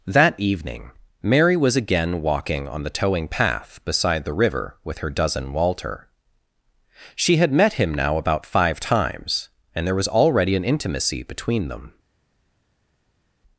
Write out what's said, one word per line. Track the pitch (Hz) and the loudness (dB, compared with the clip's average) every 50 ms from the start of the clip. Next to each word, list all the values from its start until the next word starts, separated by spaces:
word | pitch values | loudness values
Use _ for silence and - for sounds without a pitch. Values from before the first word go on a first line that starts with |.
| _ | _
That | 98 95 131 156 170 - - | 2 4 4 4 4 2 0
evening | 101 98 98 85 76 - 58 57 53 - - - - _ _ _ | 0 0 0 -2 -4 -10 -10 -12 -14 -18 -20 -20 -20 _ _ _
Mary | - 101 123 147 165 175 180 | 0 2 4 4 6 4 4
was | 175 143 127 117 | 4 2 2 2
again | 135 110 - 92 85 82 85 87 85 76 | 0 0 2 0 2 2 0 -2 0 0
walking | 78 73 73 - - 78 71 71 | 0 0 0 -2 -4 -4 -4 -4
on | 65 64 76 | -6 -8 -6
the | 71 76 | -6 -6
towing | - - 98 98 95 85 80 | -4 0 0 0 0 0 -2
path | 76 - - 120 90 58 53 - - - - _ | -4 -2 0 0 0 0 -4 -8 -14 -20 -12 _
beside | 82 78 - - 90 82 80 - | -6 -4 0 0 0 0 0 -2
the | - 76 | -4 0
river | 85 117 104 69 64 50 50 - _ _ | 0 0 0 0 -4 -6 -8 -12 _ _
with | - 73 - | -10 -8 -6
her | - 78 | -6 -6
dozen | 69 - 82 78 - 67 65 65 69 | -2 -2 -2 0 -2 -4 -6 -4 -2
Walter. | 76 85 90 90 - - 58 50 - - _ _ _ _ _ _ _ _ _ _ _ _ _ _ _ _ _ _ - - - _ | 0 0 0 -2 -4 -8 -10 -10 -10 -16 _ _ _ _ _ _ _ _ _ _ _ _ _ _ _ _ _ _ -20 -20 -16 _
She | - - - 175 | -4 2 2 4
had | 156 175 151 | 4 4 4
met | 131 156 202 220 - | 6 4 4 4 4
him | - 104 82 76 | 0 0 0 0
now | 71 67 71 78 | 0 0 0 0
about | 80 78 82 78 76 - | 0 0 0 0 0 -2
five | - - 98 87 85 80 - | -2 0 2 2 2 0 -2
times, | - - 131 110 80 60 - - - - - - - _ _ _ _ _ _ | -2 0 0 0 0 -2 -4 -8 -8 -6 -6 -6 -6 _ _ _ _ _ _
and | 85 82 | -4 -2
there | 92 95 | -2 0
was | 95 98 | -2 -2
already | - - 113 135 165 139 107 90 95 95 | 0 2 4 4 4 4 4 2 2 2
an | 95 87 | 0 2
intimacy | 113 143 151 - - 73 65 - - 73 64 60 | 0 -2 0 -2 -4 -4 -2 -4 -4 -4 -6 -10
between | - - - - - 120 113 85 | -10 -12 -8 -4 -2 -2 -2 -2
them. | 67 60 - - - _ _ _ _ _ _ _ _ _ _ _ _ _ _ _ _ _ _ _ _ _ _ _ _ _ _ _ _ _ _ _ _ _ | -4 -8 -10 -14 -18 _ _ _ _ _ _ _ _ _ _ _ _ _ _ _ _ _ _ _ _ _ _ _ _ _ _ _ _ _ _ _ _ _